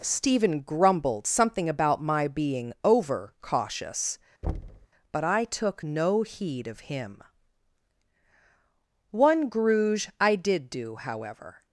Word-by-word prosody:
Stephen 225 - +2
grumbled 155 - +2
something 225 -7 +2
about 150 -2 +1
my 155 -1 +1
being 135 -5 -4
over 225 +4 +3
cautious, - - -3 0.9
but 155 +1 -3
I 210 +7 +2
took 210 -6 -3
no 165 +7 +1
heed 165 - -7
of 110 - -14
him. 125 -9 -8 1.9
One 295 +6 +5
gruge 215 -2 +2
I 210 +1 +6
did 180 -9 -1
do, 115 -3 -8
however. 110 -2 -10
165 Hz, 105 wpm, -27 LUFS, 140-215 Hz, 1.9 s, I